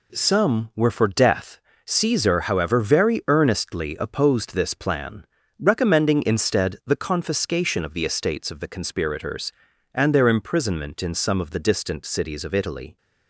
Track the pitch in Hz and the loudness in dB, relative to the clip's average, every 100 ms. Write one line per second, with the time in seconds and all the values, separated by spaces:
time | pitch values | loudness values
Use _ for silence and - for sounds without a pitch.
0 | _ - - 202 196 113 113 - 117 - | _ -6 0 2 2 0 -2 0 0 2
1 | 107 98 123 - - - _ _ - - | 0 4 4 4 -6 -20 _ _ -6 -2
2 | 220 233 107 87 87 95 87 120 104 151 | 0 2 2 2 0 0 2 0 4 4
3 | 220 233 - 151 143 104 - 85 76 78 | 4 0 2 4 4 2 -2 -6 -6 -6
4 | 110 - 147 123 - 90 80 - 92 76 | -6 2 2 2 -2 -2 -2 -4 -4 -4
5 | 67 107 - _ _ _ 165 226 233 156 | -6 -14 -20 _ _ _ 0 2 4 4
6 | 151 147 - 110 - 104 95 95 - - | 4 2 2 0 0 0 0 -2 -4 -4
7 | - 175 170 151 - 175 175 - 78 82 | 0 -2 -2 -6 -2 -2 -2 -4 -6 -4
8 | 80 - 90 73 - 76 82 - 82 - | -4 -2 -4 -4 -8 -10 -10 -8 -6 -4
9 | 78 76 76 - - _ _ _ _ - | -2 -4 -6 -8 -10 _ _ _ _ -2
10 | 147 143 123 113 - 165 113 82 73 73 | 2 4 4 2 0 -2 -2 -4 -6 -6
11 | 87 85 - 95 80 90 92 101 - 78 | -6 -4 -2 -2 -2 -2 0 0 -2 -8
12 | - - 76 73 78 98 90 67 64 _ | -6 -4 -4 -6 -4 -2 -2 -8 -12 _
13 | _ _ | _ _